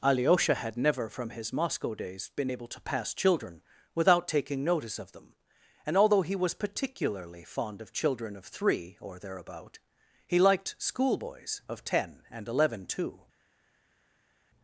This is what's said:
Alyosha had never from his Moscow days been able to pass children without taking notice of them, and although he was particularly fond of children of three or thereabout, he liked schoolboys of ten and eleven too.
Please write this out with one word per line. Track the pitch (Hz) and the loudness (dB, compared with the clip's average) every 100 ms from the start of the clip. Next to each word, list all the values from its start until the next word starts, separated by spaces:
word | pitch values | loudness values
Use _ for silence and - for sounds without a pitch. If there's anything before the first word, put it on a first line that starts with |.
Alyosha | 139 131 127 180 - | 4 4 6 4 4
had | 131 113 117 | 2 0 2
never | 147 131 113 | 2 2 -4
from | - 117 | -4 -6
his | 117 110 | -6 -4
Moscow | 131 165 - 127 | -2 0 0 -4
days | 107 95 95 - | -4 -6 -6 -8
been | - 131 | -4 -2
able | 120 120 | -4 -8
to | - | -12
pass | - 135 107 | -4 -4 -4
children | - 190 175 98 82 _ _ _ - | 2 2 2 -2 -12 _ _ _ 2
without | 165 175 175 | 6 4 4
taking | 151 139 139 | 0 0 -2
notice | 147 170 117 - | 0 0 -2 -8
of | 92 | -10
them, | - - _ _ _ _ _ | -14 -20 _ _ _ _ _
and | - 180 | 0 4
although | 208 202 | 6 6
he | 165 190 | 2 0
was | 180 | -2
particularly | - 208 - 277 - 135 98 87 87 | -2 -6 -4 -6 -2 -2 -2 -8 -14
fond | 85 - 110 101 | -8 -4 -4 -6
of | 107 | -10
children | - 151 120 113 101 | -2 0 0 -6 -8
of | |
three | - - 202 113 87 95 | -14 0 0 0 -4 -12
or | 98 92 | -12 -10
thereabout, | 98 92 90 87 107 - _ _ _ _ | -8 -10 -8 -12 -14 -20 _ _ _ _
he | _ 175 | _ 6
liked | 190 196 - - | 6 4 -2 -8
schoolboys | - - 262 165 95 69 - - - | -8 0 0 0 -4 -10 -12 -12 -8
of | 117 | -10
ten | - 165 92 71 _ | -2 -2 -2 -12 _
and | 117 107 | -10 -4
eleven | 127 151 107 90 | 2 2 0 -8
too. | - 165 - _ _ _ _ _ _ _ _ _ _ _ _ _ 60 | -4 -4 -6 _ _ _ _ _ _ _ _ _ _ _ _ _ _